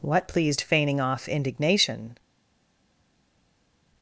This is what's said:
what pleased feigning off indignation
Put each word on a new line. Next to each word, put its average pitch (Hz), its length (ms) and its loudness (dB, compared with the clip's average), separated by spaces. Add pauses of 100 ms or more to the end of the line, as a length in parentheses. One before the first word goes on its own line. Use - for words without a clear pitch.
what 151 280 0
pleased 151 340 0
feigning 143 380 2
off 131 280 -2
indignation 131 880 -2 (1900)